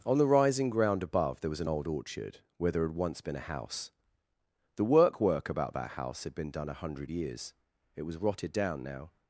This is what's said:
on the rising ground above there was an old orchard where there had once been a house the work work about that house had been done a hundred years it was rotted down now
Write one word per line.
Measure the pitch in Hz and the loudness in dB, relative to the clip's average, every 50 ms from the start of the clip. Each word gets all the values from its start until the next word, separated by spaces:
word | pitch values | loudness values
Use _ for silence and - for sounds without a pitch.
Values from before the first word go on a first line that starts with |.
| _ | _
on | 117 131 | 2 4
the | 143 147 | 4 6
rising | 135 139 139 139 139 131 131 135 127 | 6 8 6 6 6 4 2 0 0
ground | 110 113 110 104 98 95 87 | 2 2 4 4 2 0 -2
above | 76 - 92 80 69 65 - | 0 2 2 2 2 -2 -2
there | - 80 | -4 -4
was | 76 76 | -2 -2
an | 85 | -2
old | 80 78 76 71 | 0 0 0 0
orchard | 82 78 69 58 - - - 52 50 - - _ _ _ | -2 -4 -4 -4 -6 -8 -8 -8 -10 -10 -16 _ _ _
where | _ 85 87 | _ 0 2
there | 80 82 82 | 2 2 0
had | 80 80 | 0 0
once | 82 90 85 76 - | -2 -2 -2 -2 -6
been | - 80 71 | -8 -8 -8
a | 69 - - | -6 -6 -8
house | 78 65 55 - - - - - _ _ _ _ _ _ _ _ _ _ _ _ _ _ _ _ _ | -8 -8 -8 -8 -10 -12 -12 -14 _ _ _ _ _ _ _ _ _ _ _ _ _ _ _ _ _
the | - 104 | -2 2
work | 113 143 160 170 - - - | 6 8 8 8 6 4 2
work | 110 95 80 71 - - | 2 4 4 2 -2 -4
about | 73 76 71 - - | -4 -2 -4 -4 -4
that | 65 62 62 | -6 -8 -6
house | - 76 65 64 64 - - | -6 -6 -6 -6 -8 -8 -10
had | 76 65 | -10 -8
been | - 78 76 | -6 -8 -6
done | 71 80 73 73 | -6 -6 -6 -6
a | 71 - | -8 -8
hundred | 87 80 76 69 71 67 | -8 -8 -8 -8 -8 -6
years | 82 87 80 67 60 60 - - _ _ _ _ _ _ _ _ _ | -6 -6 -6 -6 -8 -10 -14 -16 _ _ _ _ _ _ _ _ _
it | 80 78 | -10 -8
was | 82 82 | -8 -6
rotted | 80 98 107 98 - - 82 | -2 -2 -2 -2 -2 -8 -4
down | - 104 101 92 80 69 64 | -2 -2 -2 -2 -2 -4 -8
now | 67 69 67 73 87 _ _ _ | -10 -10 -12 -14 -16 _ _ _